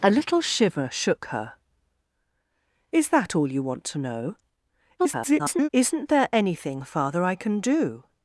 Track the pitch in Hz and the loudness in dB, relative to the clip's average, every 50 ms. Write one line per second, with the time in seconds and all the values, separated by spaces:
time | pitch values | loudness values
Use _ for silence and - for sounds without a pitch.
0 | 180 196 208 269 311 - 339 339 320 - - - 226 185 - 151 135 120 - - | 4 4 4 4 2 2 0 0 2 0 0 2 2 2 2 -2 -6 -4 -6 -4
1 | - 143 123 _ - - - 110 110 117 - _ _ _ _ _ _ _ _ _ | 0 0 -2 _ -4 -8 -6 -6 -6 -8 -14 _ _ _ _ _ _ _ _ _
2 | _ _ _ _ _ _ _ _ _ _ _ _ _ _ _ _ _ _ - 330 | _ _ _ _ _ _ _ _ _ _ _ _ _ _ _ _ _ _ 0 0
3 | 294 - - 294 185 - - 165 147 135 131 139 135 131 127 131 _ - - 151 | 2 4 2 2 2 2 0 0 0 0 -2 -4 -2 -4 -6 -6 _ -8 -6 -4
4 | 135 127 117 113 117 151 220 _ _ _ _ _ _ _ _ _ _ _ _ _ | -4 -4 -4 -4 -6 -6 -8 _ _ _ _ _ _ _ _ _ _ _ _ _
5 | 359 311 - 123 117 269 294 302 147 147 - - 285 302 - 254 247 - - 302 | -2 0 0 -2 0 2 2 2 2 0 0 0 -2 2 2 2 2 2 0 -4
6 | 285 - 311 277 - - - 226 202 190 170 - - 147 135 135 131 - - - | 0 2 2 2 2 2 2 2 2 2 -2 -4 -6 -8 -8 -8 -10 -6 -2 -2
7 | 139 139 143 175 180 185 190 185 - 220 208 208 185 247 285 320 262 139 113 117 | -2 0 0 0 0 0 -2 -2 -4 -4 -4 -2 0 0 0 0 0 -2 -4 -8
8 | - _ _ _ | -18 _ _ _